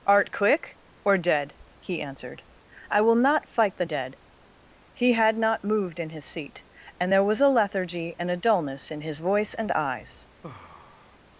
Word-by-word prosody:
"Art 200 0 +4
quick 210 +11 +1 0.3
or 200 -1 +4
dead?" 150 -5 0 0.2
he 180 -3 -6
answered. 135 -1 -9 0.5
"I 205 - +3
will 230 +1 +5
not 290 +4 +2
fight 215 -5 +1
the 180 - -1
dead." 140 -6 -4 0.8
He 245 -1 +3
had 220 -1 +3
not 225 -2 0
moved 200 -5 -2
in 160 -2 -6
his 155 -3 -10
seat, 155 -4 -7 0.4
and 180 +2 0
there 195 0 +5
was 210 +2 +1
a 280 - +6
lethargy 185 -9 0
and 175 +1 -3
a 180 - 0
dullness 175 -10 0
in 155 - -6
his 155 0 -5
voice 205 +5 +1
and 225 -2 -4
eyes. - - -3
195 Hz, 170 wpm, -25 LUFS, 165-220 Hz, 0.8 s, a